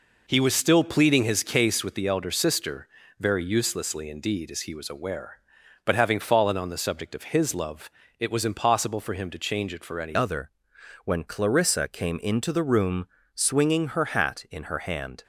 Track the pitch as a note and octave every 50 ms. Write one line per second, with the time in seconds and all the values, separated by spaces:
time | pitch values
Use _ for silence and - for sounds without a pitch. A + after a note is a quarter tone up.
0 | _ _ _ _ _ - C3 C3 C3 C3 - - - D#3+ E3 E3+ D#3+ E3 - D3+
1 | D#3 D3+ C#3 C3+ A2 A2+ G#2+ G2+ - - - C3 A#2+ A2 - - - F#2+ - -
2 | F#2+ G2 F#2+ F#2 F2 F2+ - - - E3 - - - D#2+ C#2+ C2+ - _ _ -
3 | - - _ _ - G2+ G2+ F#2 F2 F2+ G#2 A#2 A2+ - - F2 D#2+ - - D#2
4 | D#2 D2+ D2+ D2+ D2 A2 G#2 F2 D#2+ D2 D2 - - - D#2+ D2+ C#2+ - D2 C#2
5 | E2 F#2+ F#2 D2+ B1 - - _ _ _ _ _ _ - - _ _ - - -
6 | A#2 G#2 A2 G2+ - - A#2 A2+ G#2+ G2+ G2 F#2+ F#2 F2+ E2+ E2+ - G2+ F2 E2
7 | E2 - - - - - - D#3 D#3+ C3+ - F2 D#2+ D2+ D2+ D#2 - - _ -
8 | - _ _ _ A#2 G#2+ A2 A#2 G#2 A2+ G2+ - - A#2+ A#2 G#2+ - A2+ A2 G#2+
9 | - - F#2+ F#2+ F#2+ F2 E2+ E2+ - - G#2+ G#2 G#2 F#2+ F2 E2+ - - E2+ E2+
10 | D#2+ D#2+ D#2 G#2+ B2+ G#2+ E2+ C#2+ C2+ _ _ _ _ _ _ - - - - -
11 | _ - F2+ E2+ D2+ - - - G#2 G#2 A#2+ E3 F3+ - - - C#2+ C#2 - -
12 | G2 E2+ E2+ - - G#2 G#2+ A#2+ - - D3+ E3+ D#3+ C#3 B2 G#2+ G2 F#2 F2+ F2+
13 | F2+ _ _ _ _ _ _ - - - C3 C#3 D3 D3+ D#3+ E3 E3 C#3 - E3
14 | D3+ - - A2+ E2 C2+ C2 - - _ - E2 D2+ - D#2 D2 - - E2+ D2
15 | C#2 C2 B1 - -